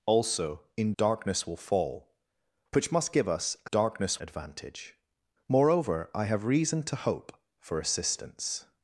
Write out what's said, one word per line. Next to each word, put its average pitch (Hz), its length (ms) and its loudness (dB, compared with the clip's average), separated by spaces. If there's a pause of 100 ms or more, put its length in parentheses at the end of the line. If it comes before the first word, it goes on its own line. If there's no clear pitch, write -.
Also, 92 580 2 (120)
in 107 220 0
darkness 107 500 0
will 85 100 -6
fall, - 580 -2 (580)
which - 180 2
must 170 220 0
give 127 140 4
us 82 380 -2
a - 60 -14
darkness 107 500 0
advantage; - 760 -12 (500)
moreover, 135 680 4
I 104 120 0
have 104 200 0
reason 156 380 0
to - 120 -4
hope - 360 -4 (280)
for 80 200 -4
assistance. - 880 -6 (180)